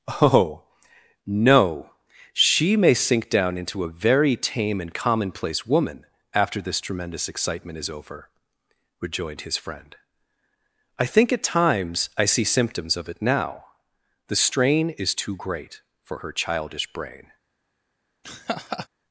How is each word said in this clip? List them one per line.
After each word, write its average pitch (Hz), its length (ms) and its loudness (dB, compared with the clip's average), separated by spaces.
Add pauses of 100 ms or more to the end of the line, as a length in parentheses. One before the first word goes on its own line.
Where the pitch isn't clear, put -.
"Oh, 101 560 4 (640)
no, 101 640 4 (420)
she - 420 2
may 180 200 6
sink - 340 0
down 92 280 2
into 90 260 -6
a 85 100 -4
very 120 460 2
tame 107 440 -2
and 85 140 -10
commonplace 98 720 -2
woman, 113 380 0 (280)
after 101 280 0
this 87 180 -6
tremendous 87 480 -6
excitement 82 520 -8
is 76 100 -8
over," 76 400 -14 (720)
rejoined 82 400 -6
his - 160 -8
friend. 73 400 -12 (1040)
"I 127 60 4
think 226 280 4
at 160 100 -4
times 104 760 0
I 107 80 2
see 107 200 0
symptoms 110 520 -2
of 85 120 -10
it 85 120 -10
now. 107 440 -2 (640)
The - 60 -2
strain 151 560 2
is 101 240 -4
too 98 220 -6
great 87 460 -10 (220)
for - 160 -10
her 78 120 -10
childish 78 600 -6
brain." 67 400 -12 (1800)